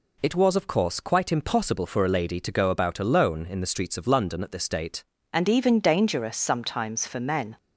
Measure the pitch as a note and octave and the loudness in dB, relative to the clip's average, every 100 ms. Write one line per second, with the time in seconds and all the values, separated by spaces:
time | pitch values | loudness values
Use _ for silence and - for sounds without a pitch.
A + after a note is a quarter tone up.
0 | _ _ D3 F3 F#3+ F#3 - A#2 F2 - | _ _ -2 4 4 2 0 0 0 -2
1 | - F3+ F3+ D#3 - A#3 - - F2+ G#2+ | 0 0 2 -2 2 0 0 -2 0 2
2 | F#2 F#2 E2+ F2+ - G#2 F#2+ F#2 F2+ - | 2 2 0 -4 -2 2 2 2 0 0
3 | G2+ E3 A#2 D#2+ E2+ F#2+ F#2 - F2+ - | 2 4 4 0 -6 -4 -4 -4 -4 -4
4 | A2 C3+ F#2 E2+ - F#2 - E2+ E2 - | 0 2 0 -4 -8 -8 -4 -4 -4 -10
5 | _ _ _ E3 F3+ B3 B3+ A3+ F#3 D#3+ | _ _ _ -2 2 2 4 4 4 4
6 | G#3+ C#3+ A2+ - - B2 A#2 B2 A2 A2+ | 2 0 -4 -4 -2 -2 -2 -6 -6 -6
7 | - B2+ B2+ D#3 A2 A2+ _ | -6 -6 -4 -4 -6 -12 _